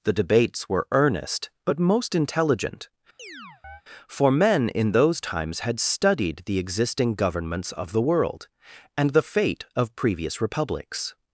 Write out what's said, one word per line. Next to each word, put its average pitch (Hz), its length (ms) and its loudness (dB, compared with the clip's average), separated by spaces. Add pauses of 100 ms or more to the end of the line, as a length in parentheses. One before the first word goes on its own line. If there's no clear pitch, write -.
The 107 100 0
debates 104 540 2
were 92 240 0
earnest, 127 600 0 (120)
but - 140 0
most 190 380 0
intelligent; 151 760 0 (1200)
for 139 220 2
men 151 380 4
in 110 240 0
those 151 300 4
times 80 380 -6
had 117 200 -4
studied 104 640 0
the 98 140 -2
existing 107 560 -2
governments 87 580 -2
of 85 200 -8
the 110 100 2
world, 139 480 -2 (480)
and 143 140 2
the 143 120 4
fate - 440 -2 (100)
of 120 180 -2
previous 82 460 -2
republics. 113 760 -6 (180)